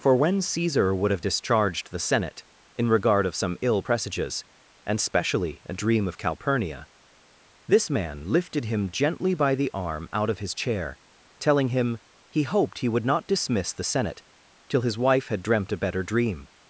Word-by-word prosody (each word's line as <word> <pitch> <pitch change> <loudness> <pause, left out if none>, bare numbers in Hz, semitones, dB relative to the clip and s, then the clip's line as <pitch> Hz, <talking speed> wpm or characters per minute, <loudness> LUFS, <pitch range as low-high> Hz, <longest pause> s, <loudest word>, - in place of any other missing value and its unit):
For 130 -1 +6
when 170 +9 +3
Caesar 165 - +1
would 100 +2 +1
have 95 -3 0
discharged 100 0 +1
the - - -6
senate, - - 0 0.3
in 120 - +1
regard 110 -3 +4
of 90 -3 -2
some 90 +1 -1
ill 115 -6 +2
presages, 120 0 -2 0.4
and - - 0
specially - - 0
a - - -8
dream 105 +2 +1
of 90 - -6
Calpurnia; 80 - -2 0.8
this - - +5
man 75 +1 -4
lifted 155 - 0
him 105 -4 -1
gently 155 - +1
by 140 -5 +3
the 140 0 0
arm 85 -4 -6
out 105 0 0
of 110 -3 -2
his 95 -4 -4
chair, - - -3 0.4
telling 145 -3 +4
him 120 -1 0 0.3
he 155 - +1
hoped 200 +9 0
he 125 - 0
would 120 +1 0
not 135 - +2
dismiss 125 - 0
the - - -4
senate, - - -1 0.5
till - - +2
his 115 -3 -1
wife 130 +1 +3
had 105 -5 -3
dreamt 105 -1 +1
a - - -3
better 95 -1 -1
dream. 105 - -1
115 Hz, 180 wpm, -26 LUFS, 95-135 Hz, 0.8 s, For